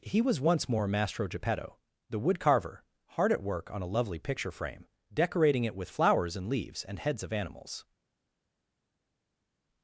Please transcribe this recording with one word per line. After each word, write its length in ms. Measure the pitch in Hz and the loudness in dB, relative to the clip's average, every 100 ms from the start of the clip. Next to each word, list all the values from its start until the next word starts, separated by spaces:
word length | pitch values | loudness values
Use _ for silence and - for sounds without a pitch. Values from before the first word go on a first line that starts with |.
He 160 | - 208 | 0 2
was 220 | 247 160 | 2 2
once 260 | 143 170 - | 2 2 2
more 200 | 110 101 | 0 2
Mastro 400 | 104 107 - 98 | 0 0 -2 -4
Geppetto, 500 | 85 117 107 - - _ _ _ | -2 -2 -2 -6 -16 _ _ _
the 120 | 110 | -2
wood 180 | 131 190 | 0 2
carver, 460 | 156 127 87 - _ _ _ | 4 4 2 -12 _ _ _
hard 200 | - 208 | 0 2
at 100 | 214 | 2
work 280 | 98 90 - | 0 -4 -4
on 100 | 98 | -6
a 60 | 90 | -2
lovely 320 | 110 113 82 | -2 -2 -4
picture 340 | - 135 95 | -4 -4 -6
frame, 360 | - 76 52 - _ _ | -4 -8 -8 -20 _ _
decorating 520 | 104 175 175 151 131 | -2 0 4 4 4
it 100 | 117 | 0
with 140 | 95 90 | -2 -8
flowers 480 | - 175 156 87 90 | 2 4 4 2 -4
and 140 | 92 | -2
leaves, 340 | 131 - - | -2 -2 -10
and 160 | - 90 | -8 -4
heads 240 | 147 123 | -4 -4
of 100 | 85 | -4
animals. 540 | 107 90 - - - - _ _ _ _ _ _ _ _ _ _ _ _ _ _ _ _ _ _ _ | -4 -4 -8 -14 -14 -16 _ _ _ _ _ _ _ _ _ _ _ _ _ _ _ _ _ _ _